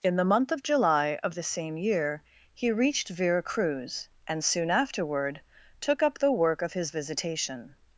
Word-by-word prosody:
In 185 -1 +3
the 180 0 +3
month 220 - +4
of 320 -4 -2
July 155 - +3
of 175 - -3
the 175 - -6
same 160 -1 -4
year, 160 -6 -1 0.3
he 240 -1 0
reached 250 +3 +2
Vera 180 -1 +1
Cruz, 140 -8 -3 0.2
and 160 0 -3
soon 170 +2 +2
afterward 150 - 0 0.4
took 290 +1 +1
up 300 -2 +2
the 280 0 +4
work 165 - +2
of 170 - -2
his 175 -5 -3
visitation. 155 -4 -4
175 Hz, 175 wpm, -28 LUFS, 155-225 Hz, 0.4 s, month